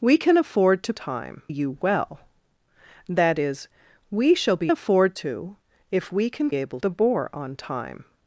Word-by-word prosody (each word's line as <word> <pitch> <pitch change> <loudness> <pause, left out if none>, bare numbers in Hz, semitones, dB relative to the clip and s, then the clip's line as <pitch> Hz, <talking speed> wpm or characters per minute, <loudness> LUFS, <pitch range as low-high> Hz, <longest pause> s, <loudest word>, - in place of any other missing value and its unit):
We 255 +6 +6
can 350 +1 +5
afford 190 - +3
to 230 - -3
time 130 - -9
you 145 -3 -5
well 200 +2 -1 0.9
that 170 -3 +3
is, 140 -1 -3 0.4
we 245 +12 +5
shall 230 - +2
be 340 - +1
afford 190 - +3
to 185 +1 -8 0.3
if 185 -3 -2
we 210 +5 0
can 150 -10 -2
able 135 -2 -5
the 200 - +1
bore 220 +7 +1
on 135 -2 -9
time. - - -9
190 Hz, 160 wpm, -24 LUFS, 150-225 Hz, 0.9 s, We